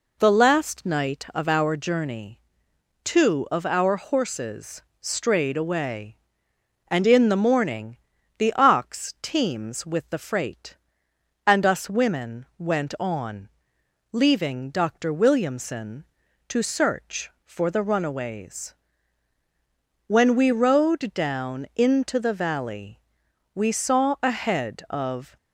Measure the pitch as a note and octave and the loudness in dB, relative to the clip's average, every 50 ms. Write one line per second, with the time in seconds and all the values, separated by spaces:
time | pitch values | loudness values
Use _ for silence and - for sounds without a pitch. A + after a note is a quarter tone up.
0 | _ _ _ _ G#3+ G#3+ G3+ G#3+ A#3+ B3+ C#4+ D#4 D#4 - - - _ F#3+ D#3+ D3 | _ _ _ _ 4 4 6 6 6 6 4 2 0 -4 -12 -8 _ -2 -2 -2
1 | C#3+ C3+ C#3+ _ - - - D#3 D#3 D#3+ D#3 D#3 D#3 D3+ D#3 D3 - F3+ F3 E3 | -2 -2 -6 _ -12 -8 -6 -4 -2 0 0 2 2 0 -2 -4 -4 -4 -4 -2
2 | D#3 C#3 A#2+ A2+ G#2+ G2+ A#2 _ _ _ _ _ _ _ _ _ _ _ _ _ | -4 -6 -6 -10 -12 -14 -18 _ _ _ _ _ _ _ _ _ _ _ _ _
3 | _ - - F4 D#4+ A#3 E3 C#3 B2 - - E3+ E3 D#3+ D#3+ F3+ F#3 F#3+ G3 F#3+ | _ 0 2 4 4 4 2 0 -2 -2 -4 -4 -2 0 0 2 2 2 2 0
4 | - - C#4+ C4 B3+ - - - B2+ A2 G#2+ G#2+ G#2+ - - - _ _ _ _ | -2 -2 0 0 0 -2 -6 -8 -8 -8 -8 -12 -14 -18 -20 -20 _ _ _ _
5 | - - - - - A#3 G#3+ F3 D3 C3+ C3+ D3+ D#3+ E3 F3 E3 D3 C3 A#2 G#2+ | -10 -8 -8 -4 0 2 2 2 2 0 -2 -4 -4 -2 -2 -4 -4 -4 -6 -8
6 | G#2+ G#2+ - _ _ _ _ _ _ _ _ _ _ _ _ _ _ _ F3 F3+ | -10 -14 -20 _ _ _ _ _ _ _ _ _ _ _ _ _ _ _ 0 2
7 | F#3+ A3 A#3+ B3 A#3+ A3 G3 F#3+ G#3 A#3 C4 B3+ A3 D#3+ A2+ A2 G#2+ A2+ B2 _ | 6 6 8 8 6 4 4 2 4 4 4 2 2 -2 -4 -8 -10 -12 -16 _
8 | _ _ _ _ _ _ _ _ A3 A3 - - C4 C4 F#3 B2+ A#2+ _ - - | _ _ _ _ _ _ _ _ -2 -2 2 4 6 6 6 4 0 _ -14 -12
9 | - - - _ - - - D#4+ C4 F3+ B2+ A2 G#2+ A2 B2 - - E3 E3 E3 | -12 -14 -12 _ -12 -4 -2 0 0 0 -2 -4 -8 -8 -10 -10 -8 -4 -6 -6
10 | - _ - G#3 - - A3+ G3 D3+ G#2+ D#2+ _ - - - _ _ _ _ _ | -4 _ -8 -8 -6 -4 -4 -4 -4 -4 -8 _ -20 -20 -20 _ _ _ _ _
11 | _ _ _ _ _ _ _ _ _ G#3 G3+ G3+ G3 F#3+ F#3+ - - - G3 A3+ | _ _ _ _ _ _ _ _ _ 4 4 6 4 2 2 2 -4 -4 0 0
12 | B3+ A#3 F3 C3+ A#2+ A#2 A#2 A#2 B2+ _ _ _ E3+ E3 E3 D3+ D3 C#3+ - - | 0 2 0 -2 -6 -8 -10 -12 -14 _ _ _ -2 0 0 0 0 -4 -6 -6
13 | F#3 F#3+ E3+ D3 A#2+ A2 G#2 G2+ G2 - _ _ _ _ _ _ _ _ _ _ | -4 -4 -4 -4 -6 -6 -8 -12 -14 -18 _ _ _ _ _ _ _ _ _ _
14 | _ _ - A#3 C4+ C#4+ C#4+ G3 E3+ C#3 C3 B2+ C3 C3+ C#3 F#3+ E3+ D#3+ _ _ | _ _ -2 2 2 2 2 2 0 -4 -4 -8 -10 -6 -2 -2 -2 -2 _ _
15 | - D#3+ D3+ D#3 G#3+ B3+ D4 C4 F#3+ C#3+ B2+ B2 - - C3 A#2 A2 G#2+ A2 C#3 | -6 -4 0 4 4 4 4 4 0 -4 -6 -8 -8 -8 -8 -8 -8 -10 -12 -14
16 | E3+ _ _ _ _ _ _ _ _ _ - A#3+ A3 - - - D#4 A3 B2 - | -16 _ _ _ _ _ _ _ _ _ -2 -2 -2 -2 0 0 0 0 0 -4
17 | _ _ - - - - _ _ _ _ - - E3+ E3+ E3+ G#3+ G#3 G#3 G#3 G3 | _ _ -12 -12 -12 -12 _ _ _ _ -4 -2 -2 0 0 -2 0 0 0 0
18 | F3 D3+ C#3 C3 B2 A#2+ A2 G#2+ - - - - - - _ _ _ _ _ _ | -2 -4 -4 -6 -6 -6 -8 -10 -14 -14 -14 -14 -14 -14 _ _ _ _ _ _
19 | _ _ _ _ _ _ _ _ _ _ _ _ _ _ _ _ _ _ _ _ | _ _ _ _ _ _ _ _ _ _ _ _ _ _ _ _ _ _ _ _
20 | _ _ G3+ A3+ A#3+ B3 A#3+ A#3+ C4 C4 A#3+ A3 A#3+ B3+ C4+ D4 D4+ D#4+ E4 - | _ _ 4 4 6 6 4 4 4 2 4 2 2 4 4 4 4 2 0 -2
21 | - G#3+ _ - D#3+ C#3+ C3+ C3 C3 B2+ C3 C3 C#3 - _ - A#3+ B3+ C4+ C4+ | -4 -6 _ -2 -2 -2 -2 -4 -4 -6 -6 -8 -10 -8 _ 2 2 4 4 2
22 | B3+ - - B3+ A3+ A#3 G#3+ F3+ F3+ E3 D#3 C#3 B2+ A#2 G#2 G#2 G2+ G2 A2+ _ | 0 -2 -4 -2 -2 -2 -4 -2 -2 -2 -2 -4 -4 -6 -8 -10 -12 -16 -18 _
23 | _ _ _ _ _ _ _ _ _ _ _ F#3+ G#3+ A3+ G#3+ - - - C4 C4 | _ _ _ _ _ _ _ _ _ _ _ -2 -2 -2 -2 -2 0 0 2 2
24 | C4+ C#4 C#4+ _ - C4 A#3 - - A#3 F#3+ D3+ B2 A2 C3+ - - _ - C#3+ | 2 0 0 _ -2 -4 -2 -2 -2 -2 -2 -2 -2 -6 -8 -12 -12 _ -6 -4
25 | C3+ C3 C3 B2 C3+ - _ _ _ _ | -4 -4 -6 -6 -10 -14 _ _ _ _